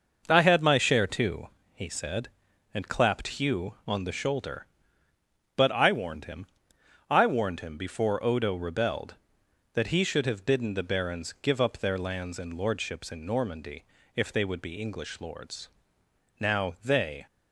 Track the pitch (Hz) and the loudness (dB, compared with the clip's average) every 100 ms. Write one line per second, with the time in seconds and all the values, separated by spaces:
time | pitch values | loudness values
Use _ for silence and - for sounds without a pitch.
0 | _ _ - 165 170 175 151 135 - 123 | _ _ 4 6 8 6 6 4 4 4
1 | 98 - 110 78 - _ _ _ 90 - | 2 0 -2 -2 -12 _ _ _ -10 -8
2 | 76 98 123 _ _ _ _ 107 - - | -6 -6 -8 _ _ _ _ -8 -6 2
3 | 113 101 - - 139 101 95 - - 101 | 2 2 -6 -4 -2 0 -4 -10 -6 -4
4 | 87 - 139 139 - - - _ _ _ | -4 -4 -4 -4 -6 -12 -14 _ _ _
5 | _ _ _ _ _ - 131 113 160 160 | _ _ _ _ _ 4 4 6 4 4
6 | 87 78 - 80 - _ _ _ _ _ | -4 -8 -10 -12 -14 _ _ _ _ _
7 | _ 151 233 127 101 85 85 78 92 - | _ 4 6 4 0 -2 -8 -8 -10 0
8 | 110 101 120 123 110 90 85 92 113 78 | 0 2 2 2 0 -2 -4 -2 -2 -2
9 | - - _ _ _ _ _ - 107 170 | -10 -18 _ _ _ _ _ -2 0 0
10 | 190 151 131 101 - 135 113 98 87 95 | 0 0 -2 -2 0 2 2 -4 -2 -2
11 | 90 87 80 - - 131 120 - 101 95 | -2 -6 -8 -4 -2 2 0 2 -2 -2
12 | 92 92 90 87 85 85 104 104 - 82 | -2 -4 -6 -8 -8 -4 -2 -2 -6 -8
13 | - 85 80 123 113 80 76 73 _ _ | -10 -10 -4 -4 -4 -6 -12 -14 _ _
14 | _ - 110 113 98 90 85 85 110 90 | _ -4 -2 0 0 -4 -6 -8 -8 -8
15 | 76 - 82 78 - - - _ _ _ | -10 -10 -10 -10 -12 -14 -16 _ _ _
16 | _ _ _ _ 107 104 95 85 117 139 | _ _ _ _ 0 0 -2 -4 0 2
17 | 82 71 - _ _ | 2 -6 -16 _ _